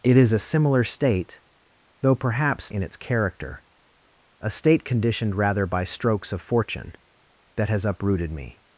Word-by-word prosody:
It 125 +1 +6
is 125 -4 +7
a 110 - +3
similar 140 0 +3
state, 95 -4 -1 0.6
though 135 0 +5
perhaps 135 +2 -1
in 105 - -5
its 95 - -4
character, - - -4 0.8
a 110 - -4
state 155 +9 +3
conditioned 115 -4 -1
rather 100 -1 +1
by 90 +1 -2
strokes 105 +2 -1
of 95 -3 -5
fortune, 115 +5 -3 0.6
that 105 -1 -1
has 105 -1 0
uprooted 95 -4 -2
me. 70 -6 -12
110 Hz, 150 wpm, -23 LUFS, 100-125 Hz, 0.8 s, is